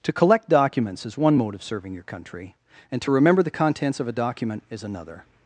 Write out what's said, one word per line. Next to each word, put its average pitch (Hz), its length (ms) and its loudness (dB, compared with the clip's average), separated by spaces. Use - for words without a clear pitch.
To - 80 -2
collect 196 380 4
documents 135 560 2
is 110 100 -12
one 151 220 4
mode 107 200 0
of 95 80 -16
serving 95 300 -8
your 90 120 -14
country, 90 500 -14
and 123 120 -6
to - 100 -2
remember 156 320 6
the 165 100 0
contents 147 480 -2
of 127 80 -4
a 117 60 -6
document 117 560 -4
is 107 140 -12
another. 85 440 -12